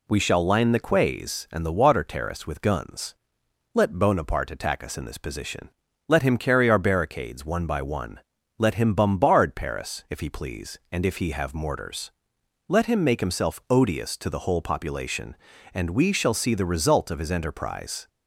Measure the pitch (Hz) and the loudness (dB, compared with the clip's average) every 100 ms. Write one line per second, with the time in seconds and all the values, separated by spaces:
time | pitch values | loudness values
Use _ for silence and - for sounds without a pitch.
0 | - 104 - 87 87 104 117 117 - 196 | 0 0 4 2 4 4 4 2 2 2
1 | 90 57 - - - 82 80 85 139 113 | 2 -2 -10 -10 -8 -6 -4 4 4 4
2 | 73 67 55 - - 78 104 87 - - | -2 -6 -6 -8 -10 -2 0 0 -4 -12
3 | - _ _ _ _ _ _ 233 214 90 | -12 _ _ _ _ _ _ 2 2 4
4 | 101 92 76 73 67 80 78 71 - - | 2 2 0 -2 -2 -4 -4 -4 -6 -10
5 | 62 - 78 71 69 - - _ _ _ | -10 -10 -10 -8 -10 -12 -16 _ _ _
6 | - 160 131 120 - 127 120 107 95 95 | 2 4 4 2 2 4 6 4 4 2
7 | 78 - 60 62 73 85 82 71 69 73 | -2 -6 -10 -10 -6 -4 -2 -4 -4 -6
8 | 58 - _ _ _ _ 110 104 113 98 | -8 -14 _ _ _ _ 0 2 2 4
9 | 104 95 139 180 85 - 67 52 - - | 2 4 4 6 4 -2 -8 -8 -8 -12
10 | _ - 76 - 69 53 50 - _ 90 | _ -8 -8 -6 -8 -8 -12 -16 _ -2
11 | 92 - 87 73 69 78 78 65 50 - | -2 -2 -4 -4 -6 -4 -6 -6 -8 -12
12 | - _ _ _ _ _ - 196 226 226 | -14 _ _ _ _ _ 0 2 2 2
13 | 151 120 92 - 85 - _ 127 120 69 | 4 2 0 0 -2 -2 _ 4 4 0
14 | 53 - - 73 - 87 - 76 80 69 | -6 -8 -6 -4 -2 -2 -2 -4 -4 -6
15 | 64 - 58 - - - - - 87 95 | -6 -8 -10 -16 -20 -20 -10 -4 -2 2
16 | 185 196 131 110 - 107 90 85 104 143 | 2 2 0 0 0 0 0 2 4 2
17 | - 78 78 87 76 - 50 50 50 - | 2 -6 -2 -2 -4 -6 -8 -8 -10 -12
18 | - _ | -12 _